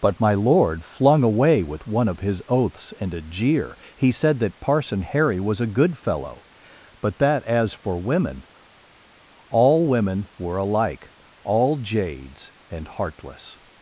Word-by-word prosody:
But 100 Hz, -4 st, +1 dB
my 105 Hz, -2 st, +4 dB
lord 100 Hz, -, +3 dB
flung 140 Hz, -, +4 dB
away 120 Hz, +5 st, +4 dB
with 75 Hz, 0 st, -8 dB
one 115 Hz, +1 st, 0 dB
of -, -, -5 dB
his 100 Hz, -2 st, -3 dB
oaths, 125 Hz, -4 st, -1 dB
and 90 Hz, -3 st, -5 dB
a 85 Hz, -, -7 dB
jeer; 110 Hz, -, -2 dB, 0.2 s
he 130 Hz, -2 st, +3 dB
said 155 Hz, -1 st, +1 dB
that 110 Hz, -6 st, -3 dB
Parson 140 Hz, -9 st, 0 dB
Harry 140 Hz, -, 0 dB
was 105 Hz, +1 st, -2 dB
a 120 Hz, -, -1 dB
good 145 Hz, -, +1 dB
fellow; -, -, -6 dB, 0.6 s
but 105 Hz, -, -3 dB
that 140 Hz, -2 st, +3 dB
as 115 Hz, -2 st, 0 dB
for 90 Hz, -5 st, -5 dB
women, 115 Hz, -, -2 dB, 1.0 s
all 145 Hz, +8 st, +5 dB
women 100 Hz, -6 st, 0 dB
were 90 Hz, 0 st, -5 dB
alike 105 Hz, +3 st, -2 dB, 0.3 s
all 120 Hz, +8 st, +2 dB
jades 85 Hz, -, -6 dB, 0.2 s
and 80 Hz, -2 st, -10 dB
heartless. -, -, -9 dB
110 Hz, 150 wpm, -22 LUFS, 95-135 Hz, 1.0 s, all